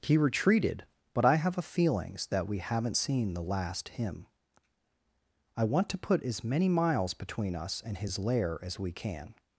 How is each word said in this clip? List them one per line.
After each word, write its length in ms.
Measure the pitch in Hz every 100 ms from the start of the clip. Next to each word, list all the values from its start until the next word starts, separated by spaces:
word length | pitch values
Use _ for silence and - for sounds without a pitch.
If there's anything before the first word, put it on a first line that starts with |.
He 160 | - 156
retreated, 680 | 147 - - 220 104 - - _ _
but 120 | -
I 100 | 123
have 220 | 156 170 180
a 40 |
feelings 640 | - - 170 104 87 95 -
that 200 | 98 90
we 120 | 101
haven't 380 | - 113 117 -
seen 380 | - 135 107
the 80 | 87
last 480 | 85 95 87 87 -
him. 360 | - 110 85 - _ _ _ _ _ _ _ _ _ _ _ _ -
I 80 |
want 240 | 110 143 208
to 80 | 185
put 240 | - 185
as 200 | 127 113
many 260 | 113 143 185
miles 460 | 170 170 131 92
between 400 | - - - 101
us 280 | 87 82 -
and 140 | 117 98
his 200 | 101 95
lair 400 | 101 123 87 82
as 160 | 92 -
we 140 | 95
can.' 420 | 85 107 78 85 - _